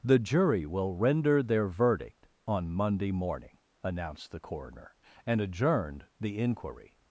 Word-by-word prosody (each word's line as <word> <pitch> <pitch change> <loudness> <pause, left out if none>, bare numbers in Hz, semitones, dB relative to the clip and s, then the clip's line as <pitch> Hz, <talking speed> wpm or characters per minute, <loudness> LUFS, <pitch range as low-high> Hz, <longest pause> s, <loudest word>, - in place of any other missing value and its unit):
"The 130 +1 +7
jury 120 - +3
will 95 +4 -3
render 145 - +4
their 110 -3 +2
verdict 110 +4 0 0.2
on 95 -6 -1
Monday 100 +1 0
morning," 90 -1 -5 0.2
announced 85 -5 -6
the - - -10
Coroner, - - -12 0.3
and 115 -1 +2
adjourned 85 -7 0
the 105 -1 -5
inquiry. 120 -1 -4
105 Hz, 135 wpm, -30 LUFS, 90-120 Hz, 0.3 s, The